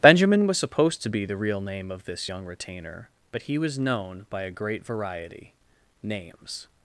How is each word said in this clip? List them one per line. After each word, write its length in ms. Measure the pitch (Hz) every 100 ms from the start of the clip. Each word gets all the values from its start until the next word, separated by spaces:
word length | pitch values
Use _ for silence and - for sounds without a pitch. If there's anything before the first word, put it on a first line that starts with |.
Benjamin 460 | 143 175 196 208 202
was 100 | 185
supposed 440 | 143 - 165 -
to 60 | 113
be 180 | 104 98
the 100 | 98
real 240 | 107 101
name 320 | 98 98 95
of 140 | 95 -
this 240 | 87 -
young 200 | 92 92
retainer 640 | 87 - 90 82 87 120 _ _ -
but 60 |
he 160 | - 147
was 200 | 160 135
known 440 | 131 120 92 92 101
by 140 | 98
a 60 | 95
great 360 | 90 107 107 -
variety 680 | 110 101 87 85 - - _ _ _ _ _
names. 680 | 104 104 85 - - - - _